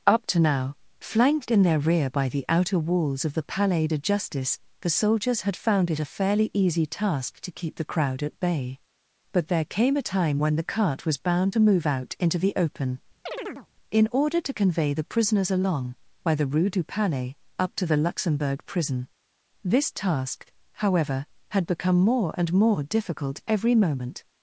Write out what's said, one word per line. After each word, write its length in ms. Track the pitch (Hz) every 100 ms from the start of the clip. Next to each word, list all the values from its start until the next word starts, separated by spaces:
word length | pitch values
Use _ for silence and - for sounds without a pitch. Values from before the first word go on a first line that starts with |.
| -
Up 180 | 226 -
to 120 | 170
now, 360 | 160 135 131 - - _
flanked 520 | - 220 262 302 -
in 100 | 214
their 160 | 185 156
rear 320 | 151 170 135
by 180 | 139 135
the 160 | 139 -
outer 300 | 170 180 180
walls 440 | 156 180 151 135
of 120 | 151
the 80 | 151
Palais 440 | - 185 202 170
de 140 | 156 151
Justice, 580 | - 202 - 139 131 - - _
the 100 | 175
soldiers 520 | - 214 220 247 233
had 160 | 208 180
found 340 | - 202 175
it 80 | 151
a 60 |
fairly 460 | 151 - 196 208 214
easy 340 | 202 185 160 156
task 540 | - 208 143 127 -
to 100 | -
keep 240 | - 160
the 160 | - 156
crowd 320 | 165 139 131
at 160 | 147 _
bay. 400 | 175 165 127 131 _ _ _ _ _
But 160 | 185 160
there 160 | 170
came 320 | 156 - 254 285
a 60 |
time 380 | - 190 160 143
when 180 | 151 156
the 140 | 165
cart 360 | 220 190 135 165
was 100 | 143
bound 380 | 180 175 190
to 80 | 220
move 260 | 214 185
out 300 | 151 131 127 -
into 200 | 170 165
the 140 | 190
open, 460 | - 165 - 131 127 - _ - - 370 262 196 _ _
in 200 | 220 220
order 300 | 262 302 339
to 120 | 330
convey 400 | - 196 165 147
the 140 | 147 160
prisoners 420 | 233 214 208 190
along, 460 | 185 190 147 123 123 - _
by 100 | 165
the 120 | 151 139
Rue 220 | 151 190
du 140 | 185
Palais, 540 | 160 - 202 135 127 - - -
up 160 | 185 -
to 80 |
the 120 | 165 151
Luxembourg 680 | 160 - 170 147 143 139
Prison. 420 | - 185 143 127 127 _ _ _ _ _
This 280 | 180 247 285
task, 600 | - 202 143 131 - - _ _
however, 520 | - 202 180 143 135 139 - _
had 180 | 202 170
become 320 | 170 185 180
more 340 | 196 254 175 -
and 140 | 170
more 320 | 180 226 180
difficult 580 | 143 220 - 151 139 139 -
every 280 | 214 233
moment. 500 | 233 180 135 123 - _ _